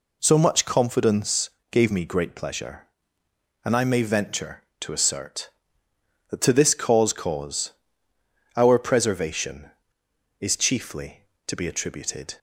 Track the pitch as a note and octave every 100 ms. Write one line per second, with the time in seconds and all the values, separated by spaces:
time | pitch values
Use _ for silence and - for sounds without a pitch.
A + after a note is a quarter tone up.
0 | _ _ - D#3 D#3+ - - - A#2+ -
1 | A2+ G#2 A2 - - _ _ A#2+ A#2 G2
2 | D#2+ F2+ F2 - D2 - B1 D2 _ _
3 | _ _ _ _ _ _ G#2+ A#2 B2+ B2
4 | A2 G#2+ G2+ - D#2 - _ _ - D2+
5 | - D2 C#2 - - _ _ _ _ _
6 | _ _ _ - - B2 D3 - - A2+
7 | A2 - F#2 D2 C#2+ - - _ _ _
8 | _ _ _ _ _ - B2 B2 - B2
9 | A2 F2+ E2 - - C2+ D2+ _ _ _
10 | _ _ _ _ G2+ - - A#2+ - D2+
11 | C#2+ - _ _ - - E2+ - E2+ D2+
12 | C2 C2 C#2 -